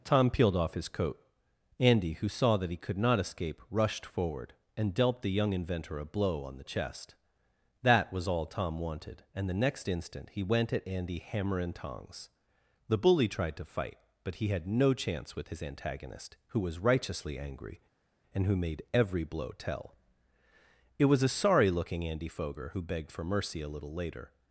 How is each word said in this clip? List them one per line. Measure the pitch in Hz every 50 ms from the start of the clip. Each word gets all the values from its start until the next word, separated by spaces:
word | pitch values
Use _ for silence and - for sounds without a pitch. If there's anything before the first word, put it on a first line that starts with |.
| _
Tom | - 151 135 131 123
peeled | - - 123 101 90
off | 90 85 82 -
his | 87 82 -
coat. | - - 90 73 - - _ _ _ _ _ _ _ _ _ _ _ -
Andy, | 127 123 120 110 90 80 80
who | - - 104
saw | - - 131 120 110
that | 98 92 85
he | 85
could | 80 - - 95
not | 92 110 123 123 104
escape, | 87 - - - 90 78 - - - _
rushed | 92 107 110 101 - - -
forward, | - - - 90 82 76 65 60 - - _ _ _ _
and | - 110 101 87
dealt | - 127 127 120 -
the | - 101
young | 95 101 104 104 98
inventor | 92 85 80 87 82 82 - 80 73
a | 76
blow | 78 - 104 104 95 82 73 69
on | 67 67
the | - 69
chest. | - - 104 78 67 - - - - - _ _ _ _ _ _ _ _ _ _ _ _ _ -
That | 127 120 107 87 -
was | 95 92 85
all | 95 90 82 80
Tom | - - - 95 85 80 82
wanted, | 82 82 80 76 - - - - _ _ _
and | 98 101 92
the | 90
next | 98 120 139 139 - -
instant | - 90 85 - - - 69 - -
he | - 101 98
went | 90 117 117 117 - 135
at | 113 -
Andy | 95 95 92 90 87 90 82
hammer | - - - 107 95 98 98 90
and | 87 87 82
tongs. | - - 73 62 50 50 50 - - - - _ _ _ _ _ _ _ _ _ _ _ -
The | 110
bully | 98 120 180 185 160 123 104
tried | - - 90 80 76
to | - 80
fight, | - - - 69 60 - _ _ _ _ _ _
but | 95 87
he | - 107 101
had | 101 90 78
no | 92 107 120 135 135 131
chance | - - 110 87 67 60 - -
with | - 73 -
his | 85 - 82
antagonist, | 71 69 - - 76 69 69 - 65 52 - - - - _ _
who | _ - 117
was | 92 87 80 85
righteously | 92 117 131 127 - - 85 - - 78 71 65
angry, | 71 71 67 62 - 52 - - _ _ _ _ _ _ _ _ _ _ _
and | 98 95
who | 101 101
made | 90 87 82 78 73 - _
every | - 123 117 92 92 87 80
blow | 76 80 80 65 -
tell. | - - - - 73 - - - - _ _ _ _ _ _ _ _ _ _ _ _ _ _ _ _ _ _ _ _
It | - 147
was | 139 143 127
a | 135
sorry | 127 - - - 202 190 151 113 95
looking | 87 87 82 - 90 85 85
Andy | 82 80 78 82
Foger | 78 - - 82 73 69 - 65 71
who | - 98
begged | 82 85 90 82 78 -
for | - - 82
mercy | 85 98 101 92 - - 82
a | 76
little | 73 76 73 71 71 78
later. | 87 87 82 - 62 62 - _ _ _ _